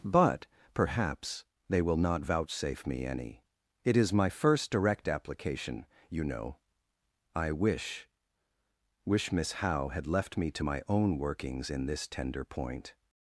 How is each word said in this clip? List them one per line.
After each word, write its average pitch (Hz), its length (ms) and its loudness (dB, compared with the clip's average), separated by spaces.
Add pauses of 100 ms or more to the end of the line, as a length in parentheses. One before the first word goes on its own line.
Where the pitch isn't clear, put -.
But, 131 440 4 (260)
perhaps, - 720 0 (240)
they 92 120 4
will 82 160 4
not 85 260 2
vouchsafe 78 680 -2
me 64 180 -4
any. 62 380 -6 (400)
It 120 140 4
is 101 160 4
my 101 160 4
first - 420 2
direct 104 360 2
application, 69 760 -6 (240)
you 80 140 -2
know. 62 340 -4 (760)
I 82 160 0
wish 82 560 -2 (1000)
wish 101 260 2
Miss 85 220 0
Howe 76 340 0
had 69 180 -6
left 90 320 -2
me 82 140 0
to - 120 -6
my 71 280 -2
own 101 280 2
workings 67 540 -4
in 67 140 -2
this 73 220 -4
tender 65 360 -4
point. 64 500 -8 (280)